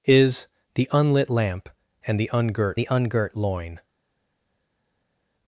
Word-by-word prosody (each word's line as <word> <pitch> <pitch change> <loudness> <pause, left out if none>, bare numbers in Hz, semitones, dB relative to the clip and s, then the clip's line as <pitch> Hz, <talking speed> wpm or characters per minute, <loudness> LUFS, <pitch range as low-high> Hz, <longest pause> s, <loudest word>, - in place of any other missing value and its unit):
Is, 135 -1 +6 0.3
the 125 +2 0
unlit 145 -2 +3
lamp 105 -6 -2 0.4
and 110 -1 -1
the 110 - -2
ungirt 110 -4 -1
the 120 - -1
ungirt 120 -5 0
loin...." 90 -5 -5
115 Hz, 110 wpm, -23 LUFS, 105-130 Hz, 0.4 s, Is